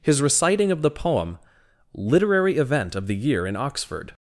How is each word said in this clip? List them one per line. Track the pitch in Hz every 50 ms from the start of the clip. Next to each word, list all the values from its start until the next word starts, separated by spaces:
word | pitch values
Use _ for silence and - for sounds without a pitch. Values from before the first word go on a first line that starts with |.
His | - - 147 135
reciting | 143 139 - - 165 175 202 208 208 196
of | 180 156
the | 151 147
poem | 147 - - 175 156 104 82 85 85 - - - _ _ _ _ _ _ _ _ -
literary | - 98 107 135 180 208 208 196 190 185 190 156
event | 151 143 123 147 143 101 87 78
of | 95 95
the | 98 104
year | 98 113 147 131 90 87
in | 95 101
Oxford. | 101 131 143 - - - - 85 82 85 - - _ _ _ _